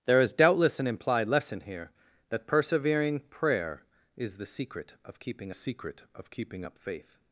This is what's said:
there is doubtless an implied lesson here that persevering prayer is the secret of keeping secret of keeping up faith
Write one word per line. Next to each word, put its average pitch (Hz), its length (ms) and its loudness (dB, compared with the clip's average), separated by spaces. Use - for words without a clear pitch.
there 127 160 8
is 123 120 4
doubtless 165 460 6
an 135 80 -2
implied 117 400 0
lesson 123 340 -2
here 87 300 -12
that - 180 -6
persevering 151 800 0
prayer 87 540 -2
is 107 200 -6
the 101 100 -8
secret - 480 -10
of - 140 -18
keeping 101 360 -10
secret - 500 -10
of - 140 -16
keeping 95 340 -10
up - 160 -14
faith - 400 -12